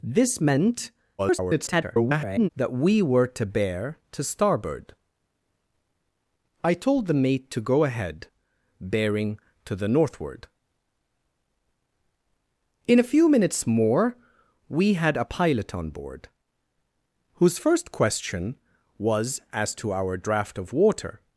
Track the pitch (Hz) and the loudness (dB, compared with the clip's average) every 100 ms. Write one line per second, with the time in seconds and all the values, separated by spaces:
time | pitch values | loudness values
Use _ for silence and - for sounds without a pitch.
0 | 113 147 254 - 147 139 208 240 - _ | 0 2 2 2 2 4 2 0 -10 _
1 | _ - 196 359 92 160 - 170 160 117 | _ -4 0 0 0 -2 0 -2 0 0
2 | 117 151 107 139 196 - 123 127 165 214 | 0 0 -2 0 -2 0 -4 0 2 2
3 | 160 127 127 - 104 107 98 87 123 160 | 2 2 2 -2 -4 -2 -2 -4 -8 -12
4 | _ - 139 - 208 143 87 67 - _ | _ -8 -8 0 0 0 -4 -10 -14 _
5 | _ _ _ _ _ _ _ _ _ _ | _ _ _ _ _ _ _ _ _ _
6 | _ _ _ _ _ _ 170 175 262 277 | _ _ _ _ _ _ -2 0 0 0
7 | 190 143 131 135 _ - 107 131 147 113 | 2 2 2 0 _ -8 0 2 2 -2
8 | 90 80 - _ _ _ _ _ 92 107 | -8 -10 -18 _ _ _ _ _ -4 0
9 | 107 104 107 107 _ _ - 98 101 135 | 0 0 -2 -6 _ _ -10 -6 0 2
10 | 147 - 73 - - _ _ _ _ _ | 0 -4 -12 -12 -20 _ _ _ _ _
11 | _ _ _ _ _ _ _ _ _ _ | _ _ _ _ _ _ _ _ _ _
12 | _ _ _ _ _ _ _ _ - 240 | _ _ _ _ _ _ _ _ 4 4
13 | 247 294 330 277 170 - - 113 110 135 | 6 4 6 6 4 0 0 2 4 4
14 | 240 - _ _ _ _ _ 139 202 185 | 2 -2 _ _ _ _ _ 0 2 2
15 | 160 139 120 - 175 123 95 92 80 73 | 0 0 -6 0 0 0 -4 -8 -8 -10
16 | 69 65 - _ _ _ _ _ _ _ | -12 -14 -20 _ _ _ _ _ _ _
17 | _ _ _ _ 175 - 302 330 - - | _ _ _ _ 2 4 0 0 -2 0
18 | 110 - - 92 95 135 _ _ _ _ | 0 0 -6 -6 -8 -10 _ _ _ _
19 | 104 107 120 139 _ 113 107 - 113 95 | -2 0 -2 -8 _ -4 -4 -4 -6 -4
20 | 95 92 107 107 104 - 92 127 110 - | -4 -4 -2 -2 -2 -10 -6 0 2 0
21 | 85 - _ | -10 -16 _